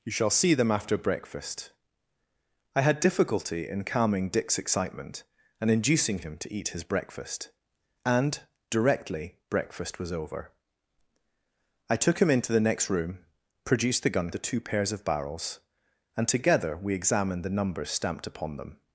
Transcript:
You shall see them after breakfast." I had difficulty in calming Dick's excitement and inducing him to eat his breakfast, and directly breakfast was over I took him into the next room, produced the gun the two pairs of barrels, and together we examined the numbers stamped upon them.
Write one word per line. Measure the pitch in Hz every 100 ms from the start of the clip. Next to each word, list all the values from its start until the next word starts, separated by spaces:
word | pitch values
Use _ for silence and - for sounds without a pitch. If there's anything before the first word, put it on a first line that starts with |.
You | -
shall | - 107
see | - 185
them | 139 113
after | 104 - 104
breakfast." | 101 87 - 71 - - - _ _ _ _ _ _ _ _ _ _
I | 143
had | 139 147
difficulty | 185 - 180 101 - 85 80
in | 98
calming | 92 123 113 98 92
Dick's | 113 - -
excitement | - 98 92 - 69 - _ _ _ _
and | 110
inducing | 113 113 160 - 95
him | 82 80
to | -
eat | 104 82
his | 85
breakfast, | - 95 - - - - - _ _ _ _ _
and | 123 123 143 143 - _ _
directly | 113 120 - - 80 87 _ _
breakfast | 98 - - 87 -
was | 87
over | 85 78 69 71 _ _ _ _ _ _ _ _ _ _ _ _ _ _
I | 113
took | - 170
him | 175
into | 131 -
the | 113
next | 110 - -
room, | 92 82 95 _ _ _ _
produced | - 117 120 120
the | -
gun | 92 87
the | 104
two | - 120
pairs | - 104 98
of | 104
barrels, | - 76 71 85 - - _ _ _ _ _ -
and | 113
together | 123 165 151 80 80
we | 98
examined | 95 82 110 98 90
the | 90 101
numbers | 98 80 73
stamped | - 95 78 -
upon | - 80 71
them. | 76 - _